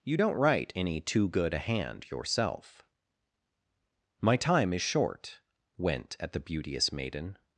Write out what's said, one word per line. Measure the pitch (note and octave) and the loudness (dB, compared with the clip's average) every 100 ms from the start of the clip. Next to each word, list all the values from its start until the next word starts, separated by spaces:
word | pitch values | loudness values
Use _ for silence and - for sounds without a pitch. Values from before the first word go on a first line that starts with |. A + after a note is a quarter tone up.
"You | C3 | 0
don't | D#3+ G#3+ | 2 2
write | C3+ D3 A2+ - | 4 4 4 0
any | F#2 F2+ D#2+ | -2 0 0
too | - A2+ G2 | 0 2 4
good | F2+ E2+ | 2 0
a | D#2 | 0
hand | F2 A2+ C2 G#1 - | -2 -2 -2 -8 -10
yourself." | C2 - - G#2+ - - - _ _ _ _ _ _ _ _ _ _ _ _ _ _ | -8 -4 0 0 -4 -14 -20 _ _ _ _ _ _ _ _ _ _ _ _ _ _
"My | G#2+ B2 | 2 4
time | D#3 F3 F#2+ | 4 4 2
is | F2+ | 0
short," | - D#3 E2+ - - - _ _ _ - | 0 0 0 -2 -16 -20 _ _ _ -2
went | F2 C2+ - - | -2 -2 -6 -10
at | E2 | -6
the | - | -6
Beauteous | C#2+ D#2 C#2 C2 - | -4 -6 -4 -2 -2
Maiden. | C#2+ C2 D2 F2 G2+ _ | -2 -6 -6 -8 -10 _